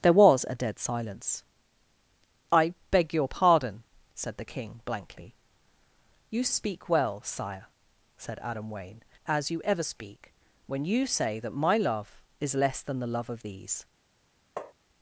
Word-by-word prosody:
There 175 - +8
was 190 -9 +10
a 130 - -3
dead 120 -4 -4
silence. 115 -4 -3 1.1
"I 165 0 +6 0.2
beg 170 -5 +4
your 155 -4 +2
pardon," 130 - +4 0.3
said - - -6
the - - -8
King, 115 +1 -10
blankly. 115 -6 -8 0.9
"You 235 +3 -1
speak 200 -7 -1
well, 105 -11 +2
sire," 95 -1 -6 0.5
said - - -9
Adam 110 -2 -7
Wayne, 105 +1 -12 0.2
"as 150 -1 0
you 165 -1 -3
ever 200 -5 +1
speak, 105 -8 -9 0.3
when 135 +2 -4
you 235 +9 +2
say 110 - 0
that 115 - -7
my 155 +9 +3
love 110 - -2 0.2
is 140 -2 -2
less 135 -1 +1
than 135 -2 -5
the 125 - -4
love 120 0 -4
of 120 -1 -8
these. 100 -3 -6
130 Hz, 150 wpm, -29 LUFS, 110-165 Hz, 1.1 s, was